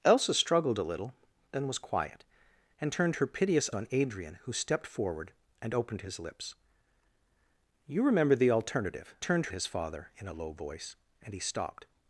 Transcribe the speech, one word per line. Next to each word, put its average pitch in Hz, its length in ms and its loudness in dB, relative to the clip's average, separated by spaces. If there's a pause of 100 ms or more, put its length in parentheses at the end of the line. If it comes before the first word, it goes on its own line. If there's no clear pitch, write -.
Elsa 208 300 6
struggled 143 460 2
a 92 40 -2
little, 85 300 -4 (380)
then 139 160 -2
was 131 100 -4
quiet, - 480 -4 (540)
and 151 120 -2
turned 170 260 0
her 135 100 2
piteous 180 460 0
on 101 180 -4
Adrian, 101 520 -2
who - 80 -8
stepped - 340 -2
forward 90 460 -4 (300)
and 117 120 -6
opened 120 280 -2
his 98 180 -12
lips. - 360 -12 (1300)
"You 165 180 0
remember 160 320 8
the 123 160 6
alternative," 110 720 -2
turned 170 300 0
his 95 140 -6
father 80 500 -6
in 98 100 -12
a 87 60 -8
low 80 200 -8
voice, 76 440 -10 (260)
and 104 120 -12
he 92 60 -10
stopped. - 460 -6 (220)